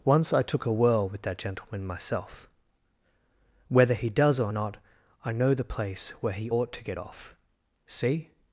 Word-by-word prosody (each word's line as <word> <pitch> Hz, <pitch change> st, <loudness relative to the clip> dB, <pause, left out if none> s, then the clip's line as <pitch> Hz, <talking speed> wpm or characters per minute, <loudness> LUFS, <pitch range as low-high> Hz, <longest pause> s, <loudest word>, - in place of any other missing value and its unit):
Once 155 Hz, +4 st, +4 dB
I -, -, +5 dB
took 145 Hz, -, -3 dB
a 115 Hz, -, +1 dB
whirl 115 Hz, -3 st, +4 dB
with 100 Hz, +1 st, -11 dB
that 95 Hz, -1 st, -4 dB
gentleman 95 Hz, +1 st, -8 dB
myself. 90 Hz, -2 st, -3 dB, 1.2 s
Whether 125 Hz, -1 st, +7 dB
he 115 Hz, +1 st, -3 dB
does 145 Hz, +4 st, +4 dB
or 115 Hz, -4 st, 0 dB
not, 105 Hz, 0 st, -4 dB, 0.5 s
I 115 Hz, -, -3 dB
know 130 Hz, +4 st, +3 dB
the 130 Hz, -1 st, -3 dB
place 100 Hz, -5 st, -3 dB
where 115 Hz, -, -2 dB
he 110 Hz, +4 st, -7 dB
ought 120 Hz, +1 st, -1 dB
to -, -, -11 dB
get -, -, -6 dB
off. -, -, -14 dB, 0.5 s
See? 155 Hz, +6 st, +1 dB
115 Hz, 175 wpm, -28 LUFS, 105-130 Hz, 1.2 s, Whether